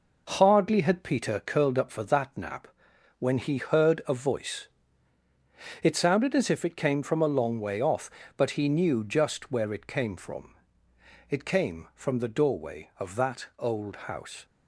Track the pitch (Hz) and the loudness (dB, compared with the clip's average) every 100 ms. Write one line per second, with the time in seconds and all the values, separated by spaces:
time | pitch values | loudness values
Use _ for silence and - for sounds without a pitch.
0 | _ _ - - 196 208 196 214 156 185 | _ _ -10 4 6 6 4 2 2 0
1 | - 127 - 101 - 151 143 127 - - | 0 -2 -2 -4 -2 2 2 2 -2 -6
2 | 104 143 131 - - 123 - _ _ _ | 2 0 0 -10 -10 -12 -14 _ _ _
3 | _ _ 127 131 - 135 - 156 160 160 | _ _ -2 0 -2 -4 2 4 4 2
4 | - 123 139 101 - - - _ _ _ | -2 -2 -2 -4 -6 -10 -12 _ _ _
5 | _ _ _ _ _ _ - - 160 - | _ _ _ _ _ _ -18 0 0 4
6 | 175 196 269 277 - 156 175 - 151 143 | 4 4 4 2 0 0 -2 -2 0 0
7 | 135 160 156 139 117 117 104 101 147 - | 0 0 2 2 0 -2 -4 0 0 -2
8 | - - - - 135 - 143 151 180 120 | -6 -18 -20 -2 0 2 0 2 2 2
9 | 107 143 147 - - 120 107 104 - 147 | 0 0 0 -2 -6 -2 -2 -4 -6 -4
10 | 113 95 - - - _ _ _ _ _ | -4 -6 -10 -12 -12 _ _ _ _ _
11 | - - _ 135 - 190 139 82 - _ | -20 -20 _ -6 0 0 0 -4 -14 _
12 | - 127 120 110 147 95 76 80 - _ | -2 -2 -2 0 0 0 -8 -12 -18 _
13 | 95 101 131 120 - - 120 107 104 - | -8 -2 -2 -4 -16 -6 -4 -2 -6 -10
14 | - 87 - - - _ | -10 -10 -12 -18 -20 _